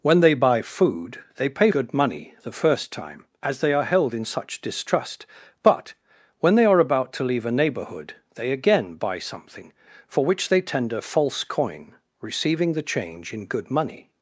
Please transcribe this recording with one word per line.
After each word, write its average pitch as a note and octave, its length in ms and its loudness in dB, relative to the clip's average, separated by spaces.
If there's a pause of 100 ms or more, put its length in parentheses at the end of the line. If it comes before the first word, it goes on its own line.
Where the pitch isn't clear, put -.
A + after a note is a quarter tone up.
When E3 200 6
they D#3+ 120 6
buy B2 300 4
food F#2+ 580 -2 (140)
they C3+ 120 -2
pay G#3 220 2
good C3+ 220 0
money C3+ 520 -2
the A2 100 -10
first - 400 0
time, D2+ 320 -14 (160)
as C#3 200 -6
they D3 120 2
are C#3+ 100 2
held D#3+ 300 0
in A2 140 -6
such - 340 -8
distrust; - 640 -4 (380)
but, - 320 4 (440)
when F3+ 160 4
they A#3 120 6
are F#3+ 120 6
about C3 340 0
to C3+ 120 -4
leave B2 220 -2
a A#2 40 -2
neighbourhood, A#2 640 -2 (220)
they A#2+ 160 -6
again C3+ 460 2
buy F#2+ 200 -4
something, - 560 -16 (340)
for - 160 0
which F3+ 260 0
they F#3 120 4
tender A#2 400 -4
false - 440 -2
coin, D#2+ 500 -6 (260)
receiving D#3 520 -2
the D3+ 100 -4
change E2+ 500 -8
in G#2 140 -10
good G2+ 240 -6
money. - 400 -2 (100)